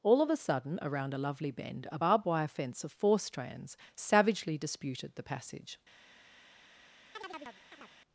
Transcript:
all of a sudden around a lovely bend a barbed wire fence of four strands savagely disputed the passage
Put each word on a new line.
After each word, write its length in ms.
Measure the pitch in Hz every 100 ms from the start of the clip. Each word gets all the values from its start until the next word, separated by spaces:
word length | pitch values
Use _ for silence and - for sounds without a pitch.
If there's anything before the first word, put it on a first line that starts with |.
all 200 | 208 262
of 80 | 302
a 60 | 320
sudden 420 | - 135 139 175
around 320 | 147 139 135
a 60 | 135
lovely 320 | 143 139 147
bend 360 | - - 131 -
a 80 |
barbed 320 | 139 165 214
wire 240 | 185 165 151
fence 340 | - 131 -
of 80 | 156
four 260 | - 202 208
strands 600 | - - 127 - - - -
savagely 640 | - - 208 208 196 - 156
disputed 580 | 156 - 139 127 -
the 80 | -
passage 560 | - 131 - - - - _ - - - - - - - - - - - - 440 403 311 269 214 - 302 240 - _